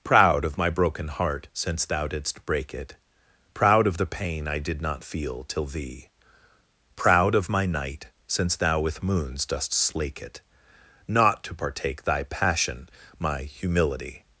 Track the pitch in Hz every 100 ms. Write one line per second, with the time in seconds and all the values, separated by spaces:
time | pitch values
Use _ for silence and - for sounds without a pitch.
0 | - 117 95 73 78 73 87 85 87 -
1 | 76 - 87 71 - - - 82 - 78
2 | 76 76 73 - - 73 67 69 69 -
3 | _ _ _ _ _ - 104 107 104 87
4 | 92 - 92 80 76 76 73 73 80 67
5 | - 80 71 62 67 - 71 73 67 65
6 | - _ _ _ _ _ _ _ _ -
7 | 104 87 85 107 92 101 95 78 69 69
8 | - _ - - 87 - 85 80 80 -
9 | 92 92 69 67 - 71 - - - 80
10 | 73 - 62 - _ _ _ - _ _
11 | - 113 107 - - 82 73 - 69 67
12 | - 71 71 - 95 82 - 60 - -
13 | - - 78 71 71 - 92 87 78 65
14 | 62 - _ _